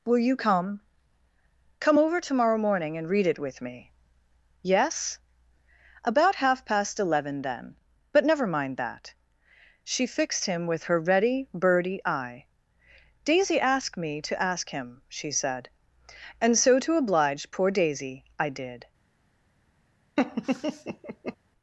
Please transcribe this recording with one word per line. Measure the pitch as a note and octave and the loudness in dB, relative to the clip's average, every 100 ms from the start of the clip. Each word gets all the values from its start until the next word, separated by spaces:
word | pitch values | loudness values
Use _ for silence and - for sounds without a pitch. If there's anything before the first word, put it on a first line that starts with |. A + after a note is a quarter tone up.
Will | - A#3+ | 2 2
you | A#3+ | 2
come | C4 A3 F3+ F#3 G3+ _ _ _ _ _ _ _ _ _ _ | 2 2 2 0 -8 _ _ _ _ _ _ _ _ _ _
come | D4+ D4 | 4 4
over | D#4 F4 | 4 0
tomorrow | - C4 A3+ A3 | -2 0 2 2
morning | G#3 F#3+ D#3 D#3+ | 0 0 -2 -6
and | D#3+ | -2
read | G3+ F3+ | 2 2
it | D3 | 0
with | C#3+ - | -6 -8
me? | B2 B2 - _ _ _ _ _ _ _ | -12 -12 -20 _ _ _ _ _ _ _
Yes? | F#3 F#3 D4 - - - _ _ _ _ _ _ _ - | 0 2 2 -2 -10 -12 _ _ _ _ _ _ _ -6
About | A#3+ A#3 F4+ | 0 4 4
half | G4 C4+ C4 | 4 0 0
past | - G#3 G3+ - | 0 -2 -2 -2
eleven, | F#3+ D3+ C#3+ C#3+ | 0 0 0 -6
then. | C3+ A#2+ B2+ - _ _ _ | -6 -8 -12 -20 _ _ _
But | D4 | 2
never | D4 D4+ | 4 2
mind | A3 D3+ C3+ C3 | 0 -2 -4 -4
that." | A#2 A#2 - _ _ _ _ _ _ _ | -6 -8 -18 _ _ _ _ _ _ _
She | - - | -8 -4
fixed | B3+ - D#4 - | -2 -2 -2 -2
him | - E3+ E3+ | -4 -4 -2
with | E3 | -4
her | - E3+ | 0 0
ready, | D#3+ F#3+ A3+ C4 C4+ | 4 2 2 0 -6
birdy | F3 F#3 F3+ F3+ F#3+ | 0 4 4 2 -4
eye. | F3+ D3 B2 B2 _ _ _ _ _ - _ _ | -4 -4 -6 -12 _ _ _ _ _ -20 _ _
"Daisy | - E4+ F#4+ D#4+ | 0 2 2 0
asked | C4 C4+ - - | 2 0 -4 -8
me | D#3+ D3 | -8 -8
to | - G3 | -6 -4
ask | F#3 F3 - | -2 -4 -6
him," | D3 B2 A#2+ _ | -8 -10 -16 _
she | - D3+ | -12 -6
said, | C#3+ C#3 B2+ B2 _ _ _ - - - - | -4 -4 -6 -12 _ _ _ -20 -20 -20 0
"and | A#3 A#3 | 2 4
so | C4 C4 | 6 4
to | C#4+ | 4
oblige | E4 A#3+ E3+ D3 C#3+ - | 0 2 2 2 -2 -8
poor | - F#3+ | 0 0
Daisy | G3 E3 C3+ C3+ C3 _ - | 2 0 0 -8 -12 _ -6
I | D3+ | -6
did. | C3+ B2+ A#2+ - _ _ _ _ _ _ _ _ _ _ _ _ - B3 - - C4 D4 - - - - - - - _ _ | -4 -12 -12 -18 _ _ _ _ _ _ _ _ _ _ _ _ -2 -2 -4 -4 -4 -4 -8 -14 -14 -16 -12 -14 -14 _ _